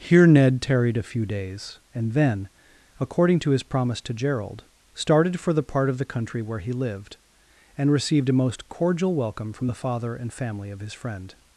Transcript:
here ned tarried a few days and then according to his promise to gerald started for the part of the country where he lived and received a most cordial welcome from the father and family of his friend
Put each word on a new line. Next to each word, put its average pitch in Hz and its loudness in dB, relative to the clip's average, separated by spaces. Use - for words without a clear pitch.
here 175 8
ned 135 8
tarried 120 2
a 107 -2
few 113 -4
days 98 -8
and 113 -4
then 113 0
according 175 2
to 147 0
his 131 2
promise 123 -4
to 120 -8
gerald 113 -6
started 165 2
for 175 -2
the 156 2
part 135 0
of 127 -6
the 135 -4
country 117 -6
where 110 -6
he 104 -6
lived 120 -6
and 143 2
received 143 0
a 131 2
most - -4
cordial 180 -2
welcome 110 -4
from 127 -6
the 123 -2
father 120 -6
and 120 -10
family 101 -8
of 101 -12
his 107 -10
friend 95 -12